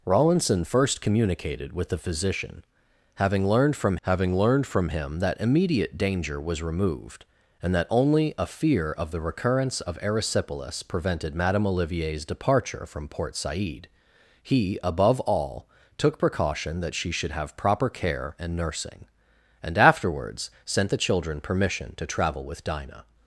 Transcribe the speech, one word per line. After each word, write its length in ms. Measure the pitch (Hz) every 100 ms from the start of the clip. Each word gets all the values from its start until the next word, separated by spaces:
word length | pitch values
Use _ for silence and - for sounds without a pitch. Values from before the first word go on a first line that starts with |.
Rawlinson 600 | - 98 160 175 - 95
first 360 | 85 123 139 -
communicated 720 | - 107 107 87 82 73 71
with 160 | 82 87
the 80 | 87
physician; 640 | - 78 95 - - - _ _ _ _ _
having 320 | - 98 98 98
learned 280 | 113 147
from 220 | 143 104 87
having 340 | - 92 92 92
learned 300 | 107 139 135
from 240 | 104 85
him 320 | 78 71 80
that 200 | 92 -
immediate 560 | 110 151 190 131 82 78
danger 420 | 98 92 76 71
was 220 | 78 80
removed 640 | 82 82 98 67 55 - - _ _ _
and 100 | 85
that 140 | 90 85
only 460 | 117 143 151 156 -
a 80 |
fear 460 | 90 - 156 117 78
of 200 | 71 82
the 100 | 82
recurrence 600 | 80 - 123 131 131 -
of 160 | - 85
erysipelas 840 | 104 110 - 104 - 71 67 - -
prevented 480 | 90 90 85 80
Madame 300 | 73 90 101
Olivier's 600 | 104 90 82 76 78 78
departure 600 | 76 90 - 135 - -
from 240 | 92 - 73
Port 260 | - 80
Said, 520 | - - 80 202 65 - _ _ _ _ _
he, 360 | - 135 92 104
above 380 | 92 85 101 131
all, 460 | - 95 69 58 - _ _ -
took 220 | 151 -
precaution 640 | 165 - 78 76 - 85
that 140 | 85
she 160 | - 87
should 200 | 80 85
have 260 | 76 76 -
proper 320 | 101 104 127
care 460 | - 87 65 69 -
and 200 | 85 85
nursing, 500 | 82 - - - - _ _ _ _ _
and 160 | - 85
afterwards 720 | 139 - 95 71 57 55 - _
sent 260 | - - 98
the 60 | 110
children 440 | - 95 80 73
permission 540 | - 92 98 - -
to 100 | -
travel 400 | 80 - 87 71
with 180 | 67 73
Dinah. 420 | - 76 65 57 - _